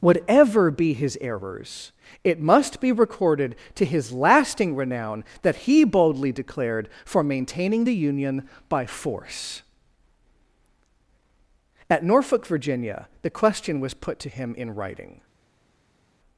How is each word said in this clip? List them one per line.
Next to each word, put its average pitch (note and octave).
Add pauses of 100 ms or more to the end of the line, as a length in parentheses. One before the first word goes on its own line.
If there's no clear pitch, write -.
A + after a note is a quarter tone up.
Whatever G3+
be D#3+
his B2+
errors, G2 (300)
it E3
must G3+
be B3+
recorded E3 (200)
to G3
his C3
lasting F3
renown A#2+ (200)
that E3+
he D4+
boldly D#3+
declared A#2 (160)
for F3
maintaining F3
the B3
Union C#3 (220)
by C3
force. - (2250)
At D#3+
Norfolk, B3+
Virginia, B2+ (160)
the -
question F#3
was C3
put -
to C#3
him A#2+
in A#2
writing. G2 (1160)